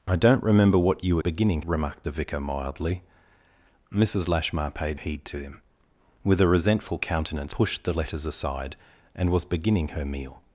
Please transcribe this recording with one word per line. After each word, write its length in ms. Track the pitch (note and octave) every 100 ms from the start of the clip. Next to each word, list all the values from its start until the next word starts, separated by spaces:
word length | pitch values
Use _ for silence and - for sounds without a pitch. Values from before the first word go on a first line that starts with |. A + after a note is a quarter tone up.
| -
"I 80 |
don't 280 | F2 A2+ C3
remember 340 | A2 G#2 G2+ F#2
what 260 | F2 -
you 160 | F#2 E2+
beginning," 460 | F2 D#2+ G#2+ D#2+
remarked 420 | E2 D#2+ D2+ -
the 80 | D#2
vicar, 300 | D2 D2 C#2+
mildly. 640 | C#2+ C#2 C2+ - E2 F#2 _ _ _ _ _ _ _ _ _
Missus 380 | G2+ A2 G2+ E2+
Lashmar 420 | E2 - E2 D2
paid 300 | - D#2
heed 300 | D2 - D2 -
to 100 | D2
him. 240 | C#2+ C#2 _ _ _ _ _ _
With 160 | G2 F#2
a 80 | F#2
resentful 500 | F2 G2 G#2+ - E2
countenance, 560 | - E2 D#2 D2+ D2
pushed 340 | - G#2 -
the 100 | -
letters 320 | D#2+ D#2 D2+ D2+
aside, 500 | - D2 C2+ C2+ - - _ _
and 160 | - F2+
was 140 | F2
beginning 460 | - E2+ G2+ G#2 D2+
her 140 | D#2
meal. 380 | C#2+ C#2 C2 - _